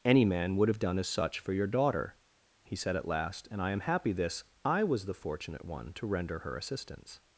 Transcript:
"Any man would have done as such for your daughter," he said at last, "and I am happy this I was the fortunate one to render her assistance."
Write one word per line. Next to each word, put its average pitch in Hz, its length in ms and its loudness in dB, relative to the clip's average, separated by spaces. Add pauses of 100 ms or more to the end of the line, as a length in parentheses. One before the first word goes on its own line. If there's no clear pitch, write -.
"Any 123 220 8
man 92 320 2
would 107 120 6
have 110 120 2
done - 200 2
as 92 80 -2
such - 320 -2
for - 140 -4
your 98 140 0
daughter," 117 480 0 (480)
he - 120 -8
said 92 200 -2
at - 120 -4
last, 82 440 -4
"and 101 100 -4
I 95 100 0
am 101 100 -2
happy 160 320 0
this 87 300 -2 (200)
I 175 200 2
was 127 220 0
the 98 80 -4
fortunate - 520 -8
one 76 280 -8
to - 140 -6
render 87 320 -2
her 69 160 -8
assistance." - 680 -10 (160)